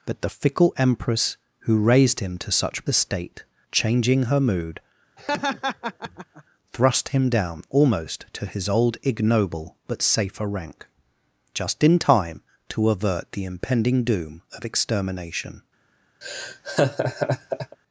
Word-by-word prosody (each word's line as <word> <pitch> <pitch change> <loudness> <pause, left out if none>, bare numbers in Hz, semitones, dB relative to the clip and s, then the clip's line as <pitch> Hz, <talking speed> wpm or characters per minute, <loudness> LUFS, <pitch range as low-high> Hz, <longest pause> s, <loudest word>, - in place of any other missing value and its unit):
But - - -6
the - - -2
fickle 170 +5 +2
empress 120 -3 +1 0.2
who 110 -1 +2
raised 125 +3 +5
him 90 -4 -6
to - - -8
such - - +1
estate, 90 0 0 0.3
changing 125 +3 +3
her 140 +3 +2
mood, 85 - -1 1.9
thrust 130 +1 +2
him 130 -2 +2
down 90 -9 -1
almost 125 - +2
to - - -7
his 100 -1 -5
old 115 +3 +2
ignoble 110 - 0
but - - -6
safer 105 0 +1
rank, 95 -8 -8 0.7
just - - -3
in 170 +3 +7
time 105 - +3 0.3
to 110 0 +1
avert 100 -4 -2
the 100 -2 -6
impending 120 +7 0
doom 85 -9 -3
of - - -11
extermination. 95 -7 -3
110 Hz, 115 wpm, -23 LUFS, 95-125 Hz, 1.9 s, in